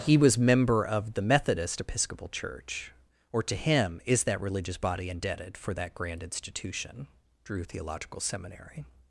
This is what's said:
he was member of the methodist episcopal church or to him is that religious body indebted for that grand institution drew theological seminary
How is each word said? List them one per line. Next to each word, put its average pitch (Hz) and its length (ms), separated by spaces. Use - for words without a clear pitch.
he 151 120
was 143 180
member 120 480
of 107 300
the - 80
methodist 101 580
episcopal - 480
church - 640
or 113 120
to - 120
him 107 500
is 120 180
that 98 180
religious 95 360
body 92 320
indebted 87 480
for - 180
that 87 180
grand 85 300
institution - 840
drew 95 200
theological 80 560
seminary 95 640